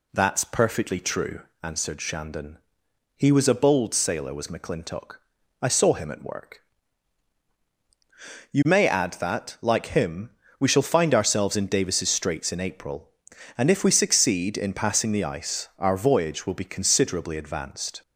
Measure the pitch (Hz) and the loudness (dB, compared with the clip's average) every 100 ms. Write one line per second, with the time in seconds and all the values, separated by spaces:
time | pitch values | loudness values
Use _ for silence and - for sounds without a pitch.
0 | _ - 98 - - - 113 - 104 92 | _ 0 2 0 -4 2 2 2 -4 -4
1 | - 95 - 82 - _ 82 80 - 73 | -2 -2 -4 -6 -16 _ -8 -6 -6 -6
2 | - 80 78 78 73 80 _ _ _ _ | -8 -6 -6 -8 -10 -16 _ _ _ _
3 | _ _ 139 143 135 120 143 143 110 - | _ _ 4 6 4 4 4 4 2 -2
4 | - 80 67 71 - 82 - 82 82 87 | -2 -4 -6 -8 -8 -10 -8 -8 -6 -10
5 | - - _ _ _ _ 131 - 185 107 | -10 -20 _ _ _ _ -2 2 2 2
6 | 78 67 - - _ - _ _ _ _ | -6 -10 -10 -12 _ -20 _ _ _ _
7 | _ _ _ _ _ _ _ _ _ _ | _ _ _ _ _ _ _ _ _ _
8 | _ - - - - 139 143 190 190 95 | _ -20 -20 -20 -2 2 4 6 4 2
9 | 87 - 87 113 - - 113 113 - 160 | -2 -4 -4 -4 -8 -4 0 0 2 0
10 | 95 85 113 _ _ _ 135 143 - 165 | 0 -4 -12 _ _ _ 2 2 4 2
11 | 165 123 104 107 101 107 98 98 92 - | 4 4 4 0 0 0 0 0 0 -2
12 | 90 - 98 78 - 87 92 - 78 71 | -2 -2 -2 -2 -4 -4 -6 -6 -10 -10
13 | - _ - - - - 135 196 196 - | -12 _ -20 -20 -16 0 2 4 4 2
14 | 208 - - 92 90 104 98 95 107 - | 2 2 2 0 -2 -2 -4 -2 -2 0
15 | 110 104 78 71 - - - _ 95 95 | 0 -2 -2 -6 -8 -8 -10 _ 0 2
16 | 123 123 78 - - 90 92 - 90 - | 2 2 0 -4 -6 -6 -6 -4 0 2
17 | 135 87 80 78 76 80 69 - - - | 2 -2 -6 -8 -6 -8 -8 -10 -12 -12
18 | _ | _